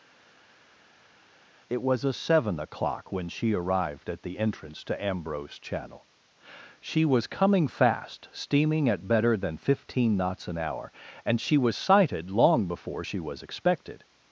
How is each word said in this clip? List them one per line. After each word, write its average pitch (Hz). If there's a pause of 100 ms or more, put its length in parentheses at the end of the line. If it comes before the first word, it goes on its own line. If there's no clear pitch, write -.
(1700)
It 120
was 127
a 135
seven 113
o'clock -
when 92
she 110
arrived 90
at 85
the 92
entrance 101
to 90
Ambrose 80
Channel. - (720)
She -
was 131
coming 196
fast -
steaming 156
at 95
better 113
than 90
fifteen 123
knots 92
an 82
hour, 69 (340)
and 113
she -
was 123
sighted 143
long 117
before 85
she 90
was 73
expected. - (280)